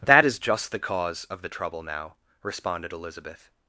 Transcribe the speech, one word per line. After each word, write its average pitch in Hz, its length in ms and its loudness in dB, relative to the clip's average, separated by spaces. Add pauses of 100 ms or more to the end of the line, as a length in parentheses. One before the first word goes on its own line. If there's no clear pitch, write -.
"That 143 220 10
is 127 160 2
just - 320 -2
the 110 80 -6
cause 87 460 -4
of 92 160 -12
the 90 80 -12
trouble 82 340 -8
now," 78 320 -10 (260)
responded 87 520 -6
Elizabeth. 82 560 -14 (180)